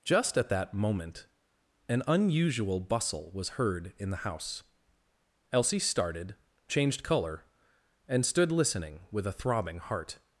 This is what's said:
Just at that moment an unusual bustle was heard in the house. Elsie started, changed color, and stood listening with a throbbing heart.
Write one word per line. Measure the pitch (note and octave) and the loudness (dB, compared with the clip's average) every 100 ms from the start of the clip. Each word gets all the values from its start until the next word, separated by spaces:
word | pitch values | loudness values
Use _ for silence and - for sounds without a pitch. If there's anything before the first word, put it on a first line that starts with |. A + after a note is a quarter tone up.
Just | - F3+ - B2+ | 4 2 4 0
at | B2 | 0
that | F#2+ F#2 | 0 0
moment | G2+ G#2+ G2+ E2 - - _ _ _ _ _ - | 0 2 2 -4 -12 -20 _ _ _ _ _ -2
an | A#2+ C#3 | 0 2
unusual | E3+ G#3 D#3 E3+ A#2 G2+ F#2 | 2 4 4 2 0 0 0
bustle | F#2 A2+ - D#2 D#2+ | 0 0 0 -4 -8
was | G2 F#2 - | -8 -6 0
heard | A2+ F2+ F2+ - | 0 0 -6 -8
in | G2 | -6
the | F#2+ | -4
house. | G#2 D#2 - - - _ _ _ _ _ _ _ _ | -4 -6 -8 -10 -16 _ _ _ _ _ _ _ _
Elsie | B2+ A#2+ D3 | 2 4 2
started, | - - F2 E2+ F#2 - _ _ _ | 0 0 -2 -4 -8 -12 _ _ _
changed | D3 C#3+ - | 2 2 0
color, | - D#3 E2 D#2+ _ _ _ _ _ _ - | 0 0 0 -6 _ _ _ _ _ _ -2
and | B2+ | 0
stood | B2 - F3 | 2 2 4
listening | E3 D3+ F#2 D#2 D#2 - | 4 2 0 -6 -12 -6
with | G#2 G2 | -2 -2
a | |
throbbing | - B2+ A#2 F2+ E2+ | -2 0 0 -2 -8
heart. | - G2+ D#2+ - _ _ | -6 -6 -6 -16 _ _